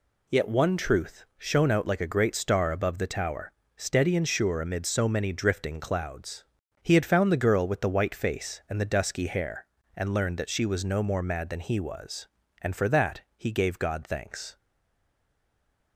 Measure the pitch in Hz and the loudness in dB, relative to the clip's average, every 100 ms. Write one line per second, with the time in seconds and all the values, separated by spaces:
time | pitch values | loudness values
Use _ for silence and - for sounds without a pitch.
0 | _ _ _ 131 - 113 165 185 - 104 | _ _ _ 0 2 2 4 2 2 2
1 | 78 - - _ - 147 147 107 98 95 | 2 -14 -20 _ 0 2 4 2 0 -2
2 | 85 98 110 - - 98 85 82 92 90 | 0 2 2 0 0 2 2 0 -2 -2
3 | 92 - 85 69 - _ _ _ - 127 | -4 -2 -4 -4 -12 _ _ _ 0 2
4 | 160 175 165 - 101 82 82 90 85 - | 2 2 0 0 0 0 -2 -4 -2 0
5 | 113 110 101 87 101 98 76 78 - 90 | 2 2 -2 0 0 0 -6 -10 -4 -4
6 | 78 65 - - _ _ _ _ - 170 | -4 -12 -14 -16 _ _ _ _ 4 4
7 | 156 175 196 151 120 101 90 98 98 95 | 6 4 4 4 6 4 2 0 0 2
8 | 101 - 92 - - - _ 104 104 101 | 0 -2 -4 -4 -10 -14 _ -4 2 2
9 | - - 87 98 76 55 - _ _ - | 0 -4 -2 -2 -4 -8 -16 _ _ -6
10 | 98 101 92 87 80 - 113 92 95 98 | -2 0 0 -2 -4 -2 0 0 0 0
11 | 104 95 90 85 82 85 - 110 76 - | 0 0 -2 -4 -6 -8 -4 -4 -4 -10
12 | - - - _ _ _ - 92 101 151 | -12 -14 -14 _ _ _ -8 -2 2 4
13 | 98 - _ _ 120 110 95 87 85 80 | 2 -4 _ _ -4 0 0 0 -4 -4
14 | 76 73 - - - - _ _ _ _ | -6 -8 -8 -14 -14 -16 _ _ _ _
15 | _ _ _ _ _ _ _ _ _ | _ _ _ _ _ _ _ _ _